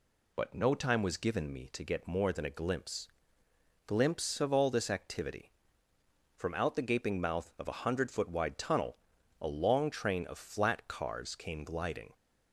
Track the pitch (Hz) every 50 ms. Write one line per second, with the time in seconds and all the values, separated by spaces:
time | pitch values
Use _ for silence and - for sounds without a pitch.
0 | _ _ _ _ _ _ _ - - - - - 101 127 143 - - 127 120 113
1 | 101 90 78 - - 113 110 92 76 71 69 65 64 - - - 78 - 87 80
2 | - - 85 92 101 95 87 - 76 73 - - 82 87 92 69 - - - -
3 | - - _ _ _ _ _ _ _ _ _ _ _ _ _ _ _ - 104 107
4 | 127 156 170 - - - - - 147 139 139 135 139 135 123 117 - - 101 92
5 | - - - - 82 69 - - - _ _ _ _ _ _ _ _ _ _ _
6 | _ _ _ _ _ _ _ _ - 90 82 87 113 147 - - 131 117 120 120
7 | - 110 101 90 87 82 82 85 82 - _ - 78 - - - - 120 127 123
8 | 131 - - - 101 87 85 85 80 76 67 - - - 160 123 73 62 - _
9 | _ _ _ _ _ _ _ _ - 80 73 76 82 104 123 139 151 151 - -
10 | - 110 95 90 85 73 69 - - - - 104 104 110 - - - - - -
11 | 73 60 57 60 - - - - - 85 80 78 73 76 82 82 87 87 73 57
12 | 57 - - _ _ _ _ _ _ _